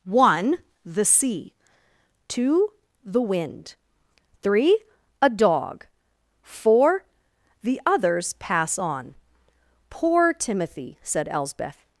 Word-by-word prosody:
"One, 245 Hz, -, +3 dB, 0.3 s
the 185 Hz, +5 st, -2 dB
sea; 255 Hz, +3 st, +4 dB, 0.7 s
two, 305 Hz, +12 st, +1 dB, 0.3 s
the 225 Hz, +3 st, -1 dB
wind; 190 Hz, -8 st, -5 dB, 0.7 s
three, 230 Hz, -, +3 dB, 0.4 s
a 275 Hz, -, +6 dB
dog; 215 Hz, -3 st, 0 dB, 0.6 s
four..." 270 Hz, +12 st, +3 dB, 0.6 s
The 250 Hz, +3 st, -2 dB
others 175 Hz, -, +1 dB
pass 160 Hz, -2 st, -2 dB
on. -, -, -6 dB, 0.7 s
"Poor 335 Hz, +1 st, +2 dB
Timothy," 170 Hz, -, -6 dB
said 155 Hz, -4 st, -3 dB
Elsbeth. 140 Hz, -2 st, -7 dB
225 Hz, 90 wpm, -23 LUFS, 175-290 Hz, 0.7 s, a